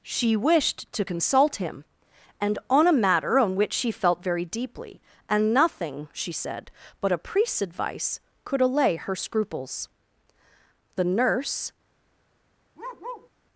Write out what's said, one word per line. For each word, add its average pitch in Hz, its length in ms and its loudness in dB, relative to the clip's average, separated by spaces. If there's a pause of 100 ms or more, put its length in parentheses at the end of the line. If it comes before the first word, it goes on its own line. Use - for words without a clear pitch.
She - 340 0
wished 285 580 2
to 196 120 -2
consult 262 540 2
him, 156 280 -6 (540)
and 208 200 0 (100)
on 302 180 6
a 349 60 6
matter 196 460 2
on 190 160 2
which 208 180 0
she - 180 -2
felt 180 320 0
very 175 220 -2
deeply, 220 560 -8 (280)
and 214 240 2
nothing, 160 600 0
she - 180 -6
said, - 400 -8 (300)
but 190 120 2
a 170 40 2
priest's - 440 0
advice - 600 -4 (240)
could 262 160 -2
allay 254 340 2
her 185 200 -4
scruples. - 760 -6 (1040)
The 180 100 0
nurse 214 680 -2 (1800)